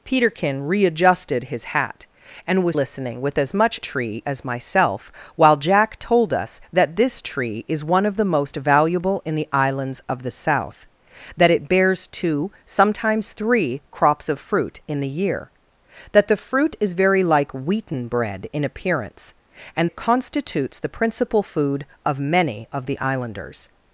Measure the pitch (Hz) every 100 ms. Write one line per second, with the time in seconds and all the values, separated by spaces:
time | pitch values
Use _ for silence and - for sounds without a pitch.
0 | - 262 233 - 151 135 143 202 190 156
1 | 185 180 - 131 127 120 - 151 127 -
2 | - _ - - - 185 175 147 131 -
3 | 127 120 139 151 135 196 220 - - 135
4 | 117 110 - 135 131 120 - 190 151 98
5 | - - - - 156 151 147 196 220 -
6 | - 233 208 113 95 - - 170 156 170
7 | 254 - - - 120 107 - 151 151 185
8 | 208 196 202 156 143 151 139 143 160 175
9 | 180 196 156 156 151 139 135 135 135 131
10 | - 127 127 - - 139 80 - - _
11 | _ - - - 156 165 147 185 190 185
12 | - - 175 147 175 - - - 202 208
13 | 220 220 208 - 214 240 147 131 _ -
14 | 156 151 - 143 - 196 113 - - 147
15 | 139 143 190 110 - _ _ _ _ -
16 | - 208 202 208 - 262 311 - 202 175
17 | 190 196 180 151 143 135 135 220 - 139
18 | 120 123 110 95 101 151 139 - 190 156
19 | 101 - - - _ - - - 170 -
20 | - 247 - 294 - - 135 - - -
21 | 226 - 240 220 - - 143 143 143 _
22 | - 139 143 175 160 107 117 143 131 139
23 | 135 131 120 98 - - - _ _